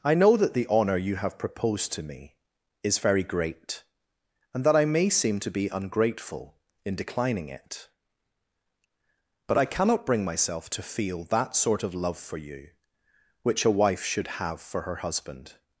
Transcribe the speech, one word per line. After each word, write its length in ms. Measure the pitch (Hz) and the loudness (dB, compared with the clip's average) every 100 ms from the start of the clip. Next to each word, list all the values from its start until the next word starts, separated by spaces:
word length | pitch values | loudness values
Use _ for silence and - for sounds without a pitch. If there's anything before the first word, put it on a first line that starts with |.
I 120 | 143 | 4
know 200 | 170 196 | 6 6
that 200 | 226 196 | 6 4
the 120 | 127 117 | 2 2
honour 300 | 107 101 92 | 2 4 2
you 200 | 92 95 | 0 -2
have 200 | 98 - | -4 -4
proposed 560 | - - 117 104 - | -8 -2 -2 0 -4
to 100 | - | -6
me 320 | 76 65 69 _ _ _ _ _ | -8 -12 -16 _ _ _ _ _
is 140 | 107 - | -2 2
very 260 | 107 98 | 4 2
great, 600 | 92 90 82 82 - - _ _ _ _ _ _ _ | 2 -2 -2 -6 -12 -12 _ _ _ _ _ _ _
and 100 | 131 | 0
that 100 | 139 | 4
I 80 | 151 | 4
may 260 | 151 156 196 | 4 2 2
seem 300 | - 113 101 | 2 2 0
to 100 | 107 | -2
be 160 | 98 98 | -2 -2
ungrateful 880 | 95 98 107 113 - - 69 67 _ _ _ | -2 -2 2 2 0 -10 -10 -12 _ _ _
in 120 | 101 | -6
declining 540 | 90 - - 127 107 76 | -6 -4 -2 -2 -2 -6
it; 400 | 67 _ - - _ _ _ _ _ _ _ _ _ _ _ _ _ _ _ | -14 _ -16 -16 _ _ _ _ _ _ _ _ _ _ _ _ _ _ _
but 140 | - 117 | 0 2
I 60 | |
cannot 400 | 135 - 196 233 | 2 2 2 2
bring 200 | 175 117 | 2 0
myself 460 | 95 82 - 82 - | 0 0 -2 -2 -6
to 100 | - | -10
feel 420 | - - 98 87 | -6 -4 -2 -4
that 300 | 85 113 131 | 0 0 2
sort 280 | - 120 104 | 0 2 0
of 100 | 101 | -2
love 240 | 90 90 82 | -2 -4 -4
for 200 | - 80 | -10 -10
you 320 | 73 69 71 _ _ _ _ _ _ _ | -10 -14 -16 _ _ _ _ _ _ _
which 220 | 120 110 | -2 2
a 60 | 117 | 2
wife 320 | 101 101 92 | 4 4 2
should 240 | - - - | -4 -4 -6
have 340 | - 87 82 | -6 -6 -6
for 220 | - 92 | -8 -8
her 140 | 90 87 | -6 -6
husband. 580 | 87 80 - 67 - - _ _ | -4 -6 -8 -16 -18 -20 _ _